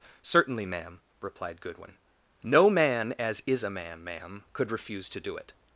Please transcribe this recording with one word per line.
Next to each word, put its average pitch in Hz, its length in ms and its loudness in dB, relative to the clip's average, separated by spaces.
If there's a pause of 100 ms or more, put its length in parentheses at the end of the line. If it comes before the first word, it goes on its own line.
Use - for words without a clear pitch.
(240)
'Certainly, 131 420 2
ma'am,' 87 360 -8 (180)
replied 87 420 -8
Goodwin. 87 360 -12 (460)
'No 156 260 8
man 135 500 2
as 113 260 -2
is 127 180 0
a 101 60 -2
man, 85 340 -10
ma'am, 87 500 -12
could 113 180 -2
refuse 104 380 -6
to - 100 -10
do 85 180 -6
it. - 160 -14 (220)